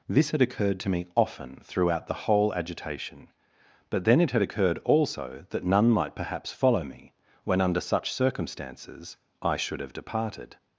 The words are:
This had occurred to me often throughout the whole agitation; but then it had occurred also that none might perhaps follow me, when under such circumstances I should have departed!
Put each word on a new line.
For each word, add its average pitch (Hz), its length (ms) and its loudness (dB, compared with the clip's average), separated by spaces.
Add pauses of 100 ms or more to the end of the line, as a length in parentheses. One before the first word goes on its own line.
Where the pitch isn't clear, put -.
This 127 240 2
had 139 100 0
occurred 101 400 0
to - 80 -2
me 90 260 0
often 69 480 -2
throughout 87 440 0
the - 180 -6
whole 104 280 2
agitation; 80 760 -8 (640)
but 95 120 0
then 117 160 6
it 170 120 2
had 117 100 2
occurred 92 460 2
also 82 640 0
that 95 160 -4
none 101 240 4
might 85 260 2
perhaps 87 380 -8
follow 110 320 2
me, 65 260 -16 (320)
when 95 160 2
under 90 220 2
such - 320 -2
circumstances 78 1040 -6 (240)
I 78 160 0
should 73 240 -6
have 67 100 -10
departed! 107 640 -8 (220)